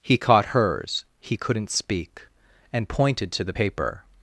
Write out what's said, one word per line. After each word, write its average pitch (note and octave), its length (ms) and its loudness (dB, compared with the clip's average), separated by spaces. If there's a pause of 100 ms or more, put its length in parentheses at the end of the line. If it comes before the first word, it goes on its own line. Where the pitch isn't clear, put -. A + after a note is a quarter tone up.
He B2+ 160 4
caught G#2+ 300 4
hers - 580 -2 (160)
he - 160 -4
couldn't A2 340 -4
speak, - 500 -4 (520)
and A2+ 160 -4
pointed C3+ 440 0
to - 100 -4
the F2+ 100 -4
paper. F#2 540 -2 (180)